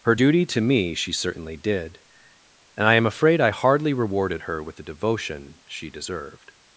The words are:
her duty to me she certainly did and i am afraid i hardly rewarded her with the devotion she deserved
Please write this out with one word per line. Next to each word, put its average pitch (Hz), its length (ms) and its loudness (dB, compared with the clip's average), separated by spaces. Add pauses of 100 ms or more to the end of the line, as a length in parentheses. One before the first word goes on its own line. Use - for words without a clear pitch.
her 117 140 4
duty 147 340 4
to - 140 -2
me 110 340 0
she - 160 -6
certainly 82 460 -6
did 85 420 -4 (760)
and 107 100 2
i 113 80 8
am 113 100 6
afraid 156 360 2
i 113 100 4
hardly 147 420 2
rewarded 98 500 -2
her 80 200 -6
with 80 140 -12
the 78 80 -16
devotion 80 800 -6
she - 240 -14
deserved 78 640 -12 (240)